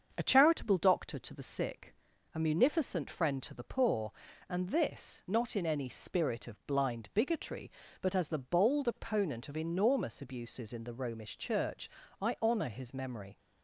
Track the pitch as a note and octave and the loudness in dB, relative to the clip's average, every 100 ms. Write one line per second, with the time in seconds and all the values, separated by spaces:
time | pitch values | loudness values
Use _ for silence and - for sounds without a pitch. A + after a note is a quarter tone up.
0 | _ - - B3+ D4+ E4 - F#3+ F#3+ - | _ -6 4 8 8 4 2 4 6 4
1 | - E3+ - E3+ - - D3 - - - | 0 -8 -6 -2 0 0 -2 -4 -18 -20
2 | _ _ _ E3 D#3+ D#3 C#4 - - F3 | _ _ _ -2 0 4 4 4 0 -2
3 | - - D#3 C#3 - - - - A#3+ A#2 | -4 -2 -2 -2 -6 -10 -6 2 2 2
4 | G#2+ - - - - F3+ F3+ C#4+ E4 - | -2 -8 -20 -20 -6 -4 0 0 0 -2
5 | - - - G#3+ A#3+ G3+ E3+ D3+ C3 - | -4 -4 -2 -2 0 -2 0 0 -2 -2
6 | - F3+ D3+ A#2 - G#2+ - C#3 C3+ A#2+ | 0 0 0 -2 -8 -12 -2 0 2 -2
7 | A2 - C#4 E4 - A2 - - - - | -2 -2 0 -2 -4 -8 -8 -16 -20 -4
8 | F#3 F#3 E3+ D3 B2+ F3 G#3+ D4 B3 - | 0 0 0 -4 0 4 4 4 0 -4
9 | - G#3+ F#3 A#2 C3+ D3+ E3 F3 G#3+ C4+ | -2 0 0 -2 -6 -4 -2 2 2 2
10 | C3 - C3 B2+ A#2 - A2 A#2 A2+ A#2 | 0 -4 -6 -6 -6 -4 -4 -4 -6 -4
11 | B2 A2+ G#2+ - - G#3+ A#2+ - - - | -4 -4 -8 -10 -4 -2 -2 -4 -14 -14
12 | - - G#3+ - A3+ A#3 C3+ G#2+ B2+ C3 | -20 -4 -4 0 0 0 -2 -4 -6 -6
13 | C3 A#2 G2 - _ _ | -6 -6 -10 -14 _ _